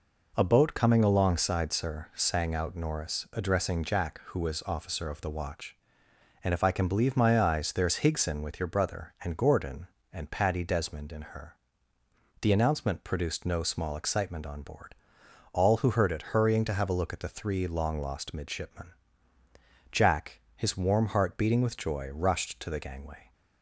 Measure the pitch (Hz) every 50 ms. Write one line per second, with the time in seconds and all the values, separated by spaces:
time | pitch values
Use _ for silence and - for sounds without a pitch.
0 | _ _ _ _ _ _ - - 101 90 120 127 151 156 - - - 117 117 113
1 | 110 104 101 98 98 95 87 82 - - 92 85 82 76 - - - 82 78 76
2 | 78 - _ - - - - 87 85 82 80 80 80 71 85 85 82 80 78 76
3 | 78 80 - - - - - 113 95 95 95 87 - - 90 85 80 - 104 98
4 | 85 76 - - - - - 90 82 80 80 - - - 87 78 - - - -
5 | 82 76 76 - - 78 76 78 73 71 73 - - - - _ _ _ _ _
6 | _ _ _ _ _ _ _ _ - 92 87 85 - 95 90 - 95 90 98 104
7 | 120 135 - 131 117 113 113 117 101 85 80 78 - - - - 92 85 - -
8 | - - 156 - - 85 73 73 76 73 - - 90 82 - 101 95 - - 85
9 | 85 - _ _ - 90 80 - 117 143 143 104 78 71 67 69 90 - _ _
10 | _ _ - 87 76 - - - 104 95 90 90 87 87 92 85 82 - - 76
11 | 73 73 78 76 73 - - 71 73 - - _ _ _ _ _ _ _ _ _
12 | _ _ _ _ _ _ _ _ - 107 98 101 117 135 151 - - 110 87 80
13 | _ - - 85 87 82 - - - 90 87 85 80 - - - 82 78 73 76
14 | - - - 107 101 85 87 80 71 71 73 73 69 - 76 - - - - _
15 | _ _ _ _ - - - - - - - 90 92 101 110 110 - 127 - 120
16 | 107 87 82 78 - - - 110 110 110 110 110 110 110 101 98 101 92 92 90
17 | 87 - - - - 87 - - - 107 98 95 90 87 82 82 80 78 78 76
18 | 71 69 69 - - - - 78 73 - - - 85 - _ - 87 87 - _
19 | _ _ _ _ _ _ _ _ _ _ _ - _ _ _ _ _ - - -
20 | 110 95 78 76 - - - _ _ _ _ _ - 104 - 95 90 92 101 110
21 | 113 98 - 104 98 87 - - 107 110 117 120 123 117 - - - 82 73 71
22 | 67 67 71 78 85 95 90 - - - - - - 87 78 76 - 73 67 67
23 | 69 71 71 - - _ _ _ _ _ _ _